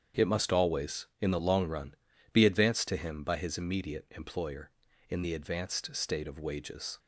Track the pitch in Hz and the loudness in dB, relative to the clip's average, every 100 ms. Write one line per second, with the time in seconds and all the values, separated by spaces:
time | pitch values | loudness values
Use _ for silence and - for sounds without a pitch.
0 | _ - 98 104 - 90 90 78 73 - | _ 2 2 2 2 4 4 2 -4 -8
1 | - _ 98 90 87 95 87 78 69 - | -12 _ 0 2 4 4 2 -4 -8 -14
2 | _ _ _ 113 107 92 110 117 - 92 | _ _ _ 6 6 8 2 2 -2 -4
3 | 82 78 73 82 87 85 87 95 101 87 | -4 -6 -4 -2 -2 -4 -2 -2 -4 -8
4 | - - 80 - 80 71 76 _ _ _ | -10 -14 -8 -6 -4 -6 -12 _ _ _
5 | _ 87 87 80 73 85 90 - - - | _ -4 -2 -4 -4 -4 -4 -6 -6 -8
6 | - 78 73 71 76 73 73 - - - | -4 -4 -4 -6 -6 -6 -8 -10 -12 -12